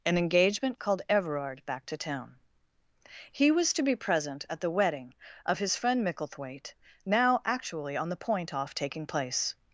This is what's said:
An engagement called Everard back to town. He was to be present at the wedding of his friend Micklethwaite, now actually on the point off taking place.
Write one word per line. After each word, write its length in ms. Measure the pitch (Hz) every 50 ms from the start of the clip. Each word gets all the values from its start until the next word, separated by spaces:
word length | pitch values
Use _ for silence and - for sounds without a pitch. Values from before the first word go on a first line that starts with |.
| _
An 120 | 170 175
engagement 600 | 175 175 165 170 175 180 202 208 - - 262 262 _
called 240 | - 208 196 185 -
Everard 560 | - 208 208 180 160 147 143 139 139 131 143 _
back 200 | - 131 131 _
to 100 | - 156
town. 380 | 151 - 160 143 131 117 117 127 _ _ _ _ _ _ _ _ _ _ _ _ _ _ - - - - -
He 200 | - - 277 294
was 220 | 311 339 339 - -
to 100 | - 277
be 120 | 277 254
present 500 | 214 - - 175 160 147 147 139 143 - -
at 120 | 165 -
the 100 | 185 170
wedding 440 | 165 196 202 175 151 135 127 123 - _ - - - - -
of 140 | - 185 -
his 180 | 202 185 -
friend 280 | - - 240 254 254 220
Micklethwaite, 720 | 175 170 - 156 - - - 139 131 131 143 - - - _ _ - - _ _
now 380 | 190 202 226 247 254 254 247 -
actually 520 | 220 247 247 - - 170 160 143 143 143
on 120 | 127 156 170
the 80 | 180
point 380 | - - - 220 185 170 - 147
off 200 | 139 139 143 -
taking 320 | - 139 139 - 156 156
place. 500 | 147 - 151 131 127 131 - - - - _ _ _